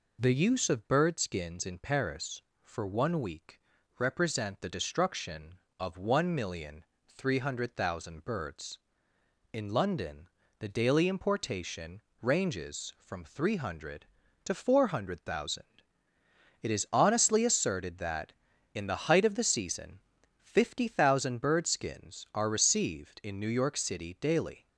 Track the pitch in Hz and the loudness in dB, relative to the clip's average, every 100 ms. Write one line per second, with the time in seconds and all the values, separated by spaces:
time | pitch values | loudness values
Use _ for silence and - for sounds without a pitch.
0 | _ - 123 127 196 254 - 131 _ 139 | _ 0 2 4 4 2 2 0 _ 4
1 | 160 170 - 98 85 87 95 90 - 143 | 4 0 -4 -4 -6 -6 -8 -8 -2 0
2 | 98 73 - - _ _ _ - 101 104 | 0 -6 -10 -14 _ _ _ -6 -2 0
3 | 147 170 107 78 - - _ _ _ _ | 2 0 -2 -6 -14 -20 _ _ _ _
4 | 127 - 170 - 104 98 92 92 - - | -2 0 0 0 -4 -6 -8 -6 -4 0
5 | 185 - - 78 73 92 _ _ 92 90 | -2 -2 -10 -10 -14 -20 _ _ -8 -6
6 | 101 139 175 165 98 87 73 76 - _ | 2 2 2 0 -2 -6 -10 -14 -20 _
7 | _ - 135 131 135 123 120 - 92 85 | _ -2 2 2 0 -2 -4 0 -2 -2
8 | 90 80 - 107 76 - - - _ _ | -8 -10 -6 -4 -6 -10 -14 -14 _ _
9 | _ _ _ _ _ 113 104 113 196 165 | _ _ _ _ _ -8 -2 0 0 -2
10 | 82 73 85 _ _ _ 107 101 120 151 | -4 -10 -20 _ _ _ -6 0 4 4
11 | 180 190 208 202 - 98 85 - 82 95 | 2 0 -2 -2 -2 -6 -6 -10 -10 -14
12 | _ _ 113 160 190 98 73 - - - | _ _ 0 2 2 -2 -8 -10 -12 -16
13 | _ 95 82 - 175 208 113 82 73 73 | _ -12 -12 -2 0 0 -4 -6 -10 -12
14 | - _ _ _ - 185 - 269 262 143 | -16 _ _ _ -6 -2 4 4 4 0
15 | 95 87 - 80 73 - - _ _ _ | -4 -8 -6 -6 -4 -8 -10 _ _ _
16 | _ _ _ _ _ _ 113 104 - 120 | _ _ _ _ _ _ -2 -2 2 4
17 | 180 233 - 214 233 - 120 92 90 87 | 6 6 4 4 4 2 2 0 -4 -4
18 | 85 80 - _ _ _ _ 107 98 90 | -4 -4 -6 _ _ _ _ -6 -4 -4
19 | - 170 214 202 226 - 87 - 80 95 | 4 6 6 0 0 0 -2 -8 -10 -18
20 | _ _ _ _ - - 240 - 233 - | _ _ _ _ 2 2 2 0 -2 4
21 | 143 135 131 120 139 160 170 - 82 - | 6 6 2 -2 2 2 0 -2 -4 -8
22 | 80 - - 104 107 107 - 214 151 76 | -16 -18 -8 -2 0 4 4 4 0 -4
23 | 73 - 104 98 107 120 139 - - 90 | -12 -12 -8 -4 0 2 0 -2 -4 -4
24 | 85 90 143 160 85 - _ | -6 -4 0 2 0 -10 _